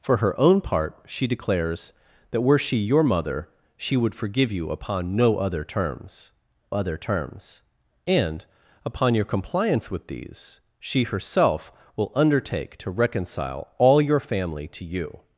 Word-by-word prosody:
For - - +3
her - - 0
own 180 +8 +7
part, 80 - -2
she 130 - -3
declares, 90 -9 -2 0.4
that 115 - 0
were 140 +4 +6
she 135 -2 0
your 130 +9 +4
mother, 85 - -1 0.3
she 135 - -1
would 115 -3 +1
forgive 115 +3 0
you 85 -5 -4
upon 95 -1 -4
no 115 -1 +4
other 90 -5 -2
terms - - -6 0.4
other 95 -6 -2
terms: - - -6 0.5
and, 80 0 +1 0.4
upon 125 -2 +1
your 110 -3 +2
compliance 95 -3 -1
with - - -7
these, - - -12 0.2
she 130 - 0
herself 105 -5 +1 0.3
will 105 -2 -2
undertake 145 -1 +1
to - - -9
reconcile 95 -2 -2
all 130 +4 +8
your 145 -1 +3
family 85 -8 -4
to 90 - -11
you. 85 -2 -7
105 Hz, 150 wpm, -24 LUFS, 90-130 Hz, 0.5 s, all